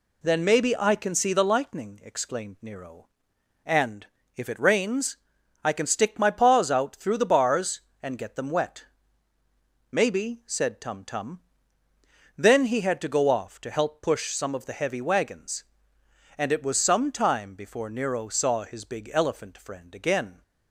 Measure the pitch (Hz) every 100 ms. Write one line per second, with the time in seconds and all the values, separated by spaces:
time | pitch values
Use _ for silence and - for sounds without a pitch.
0 | _ _ 160 165 175 240 247 - 202 208
1 | 196 175 196 190 196 226 277 160 107 101
2 | 110 - - 123 104 98 110 98 87 82
3 | _ _ _ _ _ _ - 160 123 104
4 | - _ _ - 123 107 151 208 190 262
5 | 262 - _ _ _ _ 156 156 151 -
6 | 220 - 208 202 240 254 147 131 139 -
7 | 190 233 180 156 127 151 185 - _ _
8 | 135 120 110 - 135 170 131 - - _
9 | _ _ _ _ _ _ _ _ _ 147
10 | 233 190 220 233 _ - 135 107 127 98
11 | 95 110 107 180 _ _ _ _ _ _
12 | _ _ _ - 185 269 254 233 190 175
13 | 151 143 143 120 92 - 120 151 151 -
14 | - 151 - - 139 135 - 117 139 123
15 | 135 196 131 87 76 - _ _ _ _
16 | _ _ _ - 143 147 135 127 - 185
17 | 285 - 208 120 101 95 101 120 110 113
18 | 135 123 110 - 139 117 104 117 107 113
19 | 113 147 156 - 101 - - 92 87 98
20 | 156 190 110 90 _ _ _